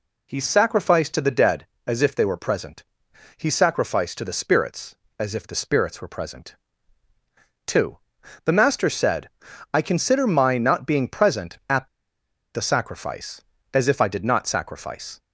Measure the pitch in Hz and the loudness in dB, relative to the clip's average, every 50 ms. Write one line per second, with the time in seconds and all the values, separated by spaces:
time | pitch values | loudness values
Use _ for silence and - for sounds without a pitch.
0 | _ _ _ _ _ _ - 139 131 - - 208 214 226 - 208 - - 175 165 | _ _ _ _ _ _ -8 -6 -6 2 4 4 4 4 2 0 2 4 2 2
1 | 156 - - 165 135 139 120 127 120 101 85 76 - _ _ _ _ - 120 117 | 2 0 -4 -2 -2 0 2 4 4 4 2 -2 -8 _ _ _ _ -6 0 0
2 | 143 131 - - 110 98 92 85 - - 107 87 - 76 80 - _ _ _ _ | 0 0 2 0 0 0 0 -4 -2 -4 -4 -4 -4 -14 -16 -20 _ _ _ _
3 | _ _ _ - - - _ _ - 156 - - 190 170 - - 117 - - 101 | _ _ _ -20 -20 -20 _ _ -4 -4 2 2 2 2 2 0 -4 0 0 -2
4 | 90 - - - 110 92 85 - - - 185 120 73 55 - - - - _ _ | -2 -2 -6 -10 -8 -8 -6 -8 0 2 2 2 2 -2 -8 -14 -16 -16 _ _
5 | _ _ _ - 107 98 98 107 - - - - - _ 147 127 95 85 - - | _ _ _ -8 -6 -4 -4 -8 -8 -6 -8 -8 -4 _ 0 0 0 0 -4 -12
6 | - 87 - - 82 78 - 65 - - - _ _ _ _ _ _ _ _ _ | -16 -12 -8 -8 -8 -8 -10 -16 -18 -20 -20 _ _ _ _ _ _ _ _ _
7 | _ _ _ _ _ _ _ _ _ _ _ _ _ - - 175 104 71 - _ | _ _ _ _ _ _ _ _ _ _ _ _ _ 0 2 2 2 0 -6 _
8 | _ _ _ _ _ - - - _ - 165 196 226 285 - - - 156 - - | _ _ _ _ _ -20 -20 -6 _ 0 4 4 4 4 2 0 -2 -2 0 0
9 | - 107 85 76 - - _ _ - - - - - _ - 151 151 - 180 165 | 0 0 0 -2 -6 -12 _ _ -20 -20 -20 -20 -10 _ -2 -2 0 0 -2 -2
10 | - - 254 269 269 226 170 147 131 131 127 123 117 127 165 - 131 - 151 143 | 2 2 2 2 2 2 4 4 4 4 2 2 2 2 0 0 0 -2 0 0
11 | 127 - - - 208 202 143 107 90 85 - _ _ - 139 131 - _ _ _ | 0 -2 0 2 2 2 2 -2 -8 -10 -14 _ _ -2 -2 -2 -2 _ _ _
12 | _ _ _ _ _ _ _ _ _ _ _ 117 - - 147 123 110 - - - | _ _ _ _ _ _ _ _ _ _ _ -6 -2 0 0 0 0 -4 -12 -10
13 | - 71 58 50 - - - - _ _ _ _ _ _ - 139 120 135 135 - | -8 -10 -8 -8 -14 -16 -18 -20 _ _ _ _ _ _ 0 2 2 2 4 2
14 | 113 101 101 98 87 117 123 110 - - - 90 78 - - - - - - - | 2 0 0 -4 -2 0 -2 0 -2 -4 -6 -6 -6 -8 -14 -12 -12 -12 -12 -12
15 | - - - _ _ _ | -16 -20 -20 _ _ _